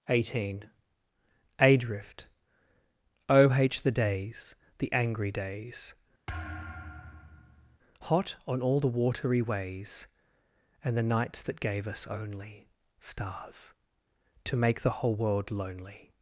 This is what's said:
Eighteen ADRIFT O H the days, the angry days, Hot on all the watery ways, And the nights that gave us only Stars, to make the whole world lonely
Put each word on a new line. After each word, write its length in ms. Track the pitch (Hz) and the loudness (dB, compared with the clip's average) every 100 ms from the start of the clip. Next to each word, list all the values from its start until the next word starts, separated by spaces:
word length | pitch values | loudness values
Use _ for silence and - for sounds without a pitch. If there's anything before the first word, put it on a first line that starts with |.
| - | 2
Eighteen 560 | 123 117 123 101 98 - _ _ _ _ _ _ _ _ - | 2 2 -4 -4 -8 -12 _ _ _ _ _ _ _ _ 6
ADRIFT 640 | 135 135 117 104 - - - _ _ _ _ _ _ _ _ _ - | 8 8 4 -6 -8 -18 -20 _ _ _ _ _ _ _ _ _ 6
O 240 | 139 139 | 8 8
H 300 | 131 135 - | 8 4 2
the 80 | 139 | 0
days, 640 | 113 107 95 98 - - - _ - | 2 0 0 -6 -10 -16 -18 _ -6
the 120 | - | -2
angry 400 | 123 117 110 101 | 0 0 0 -2
days, 640 | 101 98 101 117 - - - _ _ - - - - - - - - - - - - - - - _ _ _ | -4 -6 -8 -12 -12 -12 -14 _ _ -10 -8 -8 -10 -12 -14 -14 -16 -18 -20 -20 -20 -20 -20 -20 _ _ _
Hot 320 | - 165 196 - - | 0 0 0 -10 -4
on 140 | 131 | 0
all 180 | 127 139 | 2 2
the 120 | 139 | 2
watery 520 | 120 120 123 127 123 | 2 2 2 2 2
ways, 680 | 113 101 95 92 101 - - _ _ _ _ _ _ _ | 2 -2 -4 -8 -8 -10 -12 _ _ _ _ _ _ _
And 140 | 135 117 | -2 2
the 60 | |
nights 380 | 113 113 120 - | 2 2 0 -4
that 200 | - - | -6 -4
gave 260 | 107 101 104 | -2 -2 -4
us 180 | 95 - | -6 -6
only 580 | 101 104 101 104 104 - _ _ _ | -6 -6 -10 -12 -18 -20 _ _ _
Stars, 760 | - - 98 90 - - - _ _ _ _ _ _ _ | -12 -8 -6 -8 -12 -16 -18 _ _ _ _ _ _ _
to 140 | - 123 | -4 2
make 240 | 117 113 | 2 2
the 160 | - - | -2 0
whole 180 | 120 | -2
world 380 | 107 110 101 98 | 0 0 0 -2
lonely 560 | 101 95 90 95 104 - _ | -4 -6 -10 -14 -18 -20 _